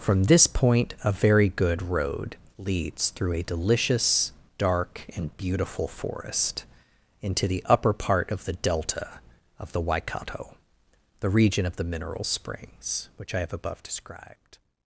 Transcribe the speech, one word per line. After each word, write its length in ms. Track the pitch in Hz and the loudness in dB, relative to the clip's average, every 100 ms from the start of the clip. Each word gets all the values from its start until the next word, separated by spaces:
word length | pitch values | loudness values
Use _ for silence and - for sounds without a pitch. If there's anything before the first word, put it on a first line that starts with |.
From 220 | - 95 | 4 4
this 240 | 95 170 - | 6 6 6
point 480 | - 123 120 120 - | 4 4 4 0 -2
a 80 | 110 | -2
very 380 | 98 107 107 101 | 2 4 6 4
good 340 | - 90 87 | 2 0 0
road 520 | 90 85 71 80 98 - - - | 0 0 0 -4 -8 -10 -20 -10
leads 540 | 95 90 80 - - | -4 -2 -4 -4 -6
through 220 | - 90 | -2 -2
a 100 | 85 | -2
delicious, 880 | 87 85 90 117 - 123 - - - - - - | -2 -2 2 2 2 0 2 0 -2 -8 -20 -2
dark, 440 | 95 90 87 - - | 0 2 -2 -10 -12
and 220 | - 78 - | -6 -8 -6
beautiful 540 | 90 92 90 - - | -4 -2 -2 -4 -6
forest 760 | - - - - - - - - - _ _ _ _ | -6 -8 -6 -6 -4 -4 -6 -14 -20 _ _ _ _
into 280 | 104 90 95 | -4 0 0
the 120 | 92 - | -2 2
upper 260 | 117 113 | 4 4
part 400 | - - 92 - | 0 0 0 0
of 160 | 98 | -6
the 80 | - | -6
delta 560 | 90 92 82 80 73 - - - - _ _ | -4 -2 0 -2 -6 -10 -14 -20 -20 _ _
of 140 | - | -6
the 80 | 90 | -4
Waikato, 760 | 82 80 - - - - - - _ _ _ _ _ _ | 0 -2 -2 -10 -8 -10 -12 -18 _ _ _ _ _ _
the 100 | 101 | 2
region 340 | 104 110 98 | 4 4 4
of 120 | 90 - | -2 -2
the 60 | |
mineral 400 | 85 82 80 82 | -4 -4 -6 -6
springs 840 | - - - - - - - - - - | -6 -6 -8 -12 -14 -14 -8 -8 -10 -16
which 160 | - | -6
I 60 | 92 | -4
have 160 | 85 | -4
above 260 | 95 90 85 | -6 -8 -10
described. 760 | - - - - - - _ - _ _ | -10 -12 -12 -18 -18 -20 _ -20 _ _